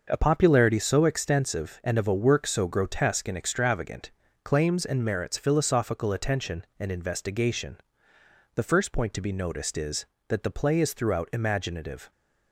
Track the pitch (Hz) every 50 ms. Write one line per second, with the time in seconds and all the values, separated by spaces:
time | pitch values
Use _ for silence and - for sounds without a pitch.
0 | _ - - - - 151 160 - 190 170 147 127 120 110 110 107 - - - 143
1 | 160 160 156 - - - 147 139 135 - - 82 76 80 - - - 123 117 113
2 | 101 107 95 95 107 131 143 143 - - - 117 95 87 - 104 95 95 - -
3 | 147 120 95 - - - 92 87 - - - - 123 123 113 85 78 - - 62
4 | - - _ _ _ _ _ _ _ - 143 139 160 170 175 180 - - 117 127
5 | 113 110 101 90 85 - - - - 139 143 151 139 - 135 120 113 - 113 -
6 | 120 104 98 92 - - 135 131 - - 87 90 - _ _ _ 104 98 92 87
7 | 87 90 90 - - 98 95 113 117 120 110 - - 71 - - _ _ _ _
8 | _ _ _ _ _ _ _ _ _ _ _ - 117 - 160 180 202 - - 127
9 | 120 104 - - 92 104 95 95 92 85 78 73 69 - - 80 78 76 73 -
10 | - _ _ _ _ _ 110 104 - 104 - - - 143 156 170 160 - - -
11 | 123 110 95 82 85 - - 117 113 110 104 98 - 90 87 82 76 76 67 -
12 | - - _ _ _ _ _ _ _ _